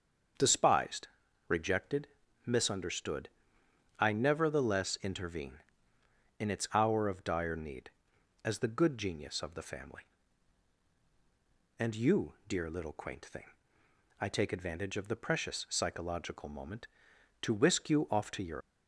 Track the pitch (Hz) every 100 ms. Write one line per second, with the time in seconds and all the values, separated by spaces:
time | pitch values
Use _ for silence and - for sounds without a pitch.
0 | _ _ _ _ 131 - 151 85 - -
1 | - _ _ _ _ 85 78 92 - 143
2 | 147 _ _ _ - 120 - 98 87 -
3 | - 71 - _ _ _ _ _ _ -
4 | 107 107 135 151 160 147 120 98 95 -
5 | 98 90 90 82 69 76 _ _ _ _
6 | _ _ _ _ 107 95 - 107 110 110
7 | 104 92 - 85 85 80 78 65 - _
8 | _ _ _ _ - 107 120 113 165 120
9 | 101 78 71 - 78 80 - 65 67 -
10 | - _ _ _ _ _ _ _ _ _
11 | _ _ _ _ _ _ _ - 117 110
12 | 120 190 76 - - 95 82 85 78 -
13 | - 67 - - - _ _ _ _ _
14 | _ _ 101 - 104 95 87 82 98 104
15 | 98 110 - 160 - - - - 87 -
16 | 85 85 - - 76 73 69 110 - _
17 | - - _ _ - 104 156 - - 151
18 | 151 104 - - 87 71 - _